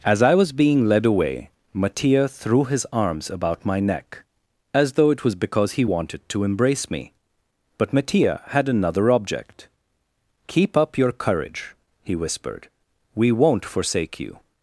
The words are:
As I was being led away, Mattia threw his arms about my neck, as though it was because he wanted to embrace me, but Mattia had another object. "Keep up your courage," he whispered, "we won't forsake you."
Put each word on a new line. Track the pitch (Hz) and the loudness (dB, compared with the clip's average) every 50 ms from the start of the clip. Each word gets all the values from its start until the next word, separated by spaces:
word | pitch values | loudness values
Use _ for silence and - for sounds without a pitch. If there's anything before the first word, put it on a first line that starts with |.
| - | 2
As | 104 104 101 120 | 2 2 4 4
I | 131 170 | 4 4
was | 190 196 156 | 4 2 0
being | 135 135 147 147 147 139 117 | 0 0 2 2 4 2 4
led | 107 107 107 110 | 4 2 4 4
away, | 117 104 92 82 69 65 62 57 - _ _ _ _ - | 2 2 2 0 -2 -4 -8 -12 -16 _ _ _ _ -4
Mattia | 98 95 98 _ - - 135 135 135 139 | -4 -4 -2 _ -2 0 2 2 2 0
threw | 135 - - - 110 113 131 143 | -2 -6 -10 -2 2 2 2 2
his | 127 143 127 - - | 0 -4 -4 -4 -4
arms | - 117 104 90 80 78 - - | -2 -2 -2 -2 -2 -6 -8 -10
about | - 90 90 85 85 - - | -8 -4 -2 -2 -2 -2 -4
my | 101 95 98 | -2 -2 0
neck, | 101 101 92 67 - _ - - _ _ _ _ _ _ _ _ _ _ - | 0 -2 -2 -4 -8 _ -20 -20 _ _ _ _ _ _ _ _ _ _ 0
as | 135 147 135 - | 2 2 2 2
though | - 151 151 | 2 4 4
it | 147 143 - | 2 2 0
was | 123 98 | -2 -2
because | 90 104 - - 107 101 101 - | -2 -6 -2 0 0 0 0 0
he | - | -2
wanted | 123 104 90 85 82 - - 76 _ _ | -2 0 0 -2 -4 -6 -10 -16 _ _
to | - 104 101 | -4 -2 -2
embrace | 101 101 98 123 135 139 - - - | -2 0 0 0 0 0 -2 -6 -8
me, | 85 71 60 - _ _ _ _ _ _ _ _ _ _ _ _ _ | -8 -10 -10 -14 _ _ _ _ _ _ _ _ _ _ _ _ _
but | - 110 - | -4 -4 0
Mattia | - 139 139 - - 202 143 95 76 - - | 0 -2 0 0 0 2 2 2 0 -4 -10
had | - - 139 135 135 | -2 -2 -2 0 2
another | 123 104 92 85 82 95 104 117 | 0 0 0 0 0 2 2 4
object. | 123 117 104 - - 60 - _ - - - _ _ _ _ _ _ _ _ _ _ _ _ _ _ _ _ | 2 2 0 -4 -8 -10 -10 _ -20 -20 -20 _ _ _ _ _ _ _ _ _ _ _ _ _ _ _ _
"Keep | - - 160 190 202 - | -2 0 0 0 2 2
up | 151 156 - - | 0 0 0 0
your | - 131 123 | -2 -2 -2
courage," | 120 _ - - 95 80 67 - - - - - - _ _ _ _ _ | -2 _ -2 -2 -2 -2 -4 -8 -12 -14 -14 -14 -20 _ _ _ _ _
he | _ - 92 | _ -6 -6
whispered, | 82 82 78 - - - 64 50 50 - _ _ _ _ _ _ _ _ _ _ | -4 -4 -6 -8 -8 -10 -12 -12 -14 -18 _ _ _ _ _ _ _ _ _ _
"we | 104 113 120 | 0 2 2
won't | 117 113 143 165 127 95 - | 4 4 4 4 2 0 -4
forsake | - - 101 87 - - 92 82 - - - | -4 -4 -4 -4 -2 -2 -4 -4 -4 -10 -14
you." | 65 50 50 - _ _ _ _ | -14 -14 -14 -20 _ _ _ _